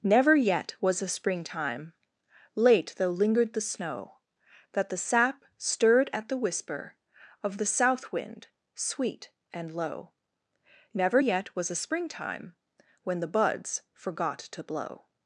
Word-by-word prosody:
Never 255 Hz, +10 st, +7 dB
yet 210 Hz, -, +2 dB
was 190 Hz, 0 st, +2 dB
a -, -, -4 dB
springtime, 160 Hz, -6 st, -3 dB, 0.6 s
Late 225 Hz, -6 st, +5 dB
though 185 Hz, -1 st, +1 dB
lingered 220 Hz, +5 st, +2 dB
the 220 Hz, -, -2 dB
snow, 215 Hz, -, -6 dB, 0.5 s
That 195 Hz, -1 st, -1 dB
the 185 Hz, -, -5 dB
sap 240 Hz, +7 st, +2 dB
stirred 235 Hz, +4 st, +5 dB
at 215 Hz, 0 st, -5 dB
the 265 Hz, -, -2 dB
whisper 215 Hz, -8 st, -4 dB, 0.5 s
Of 200 Hz, 0 st, -4 dB
the 215 Hz, -, 0 dB
south 250 Hz, +4 st, +3 dB
wind -, -, -7 dB, 0.3 s
sweet 250 Hz, -6 st, -3 dB, 0.2 s
and 165 Hz, -2 st, -9 dB
low; 165 Hz, -2 st, -6 dB, 0.8 s
Never 200 Hz, +5 st, +4 dB
yet 215 Hz, -8 st, +2 dB
was 180 Hz, -1 st, -2 dB
a -, -, -5 dB
springtime 320 Hz, -, -5 dB, 0.5 s
When 180 Hz, -2 st, -2 dB
the 170 Hz, -, -2 dB
buds 215 Hz, +7 st, 0 dB
forgot -, -, -4 dB
to -, -, -11 dB
blow. -, -, -8 dB
205 Hz, 140 wpm, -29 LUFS, 180-235 Hz, 0.8 s, Never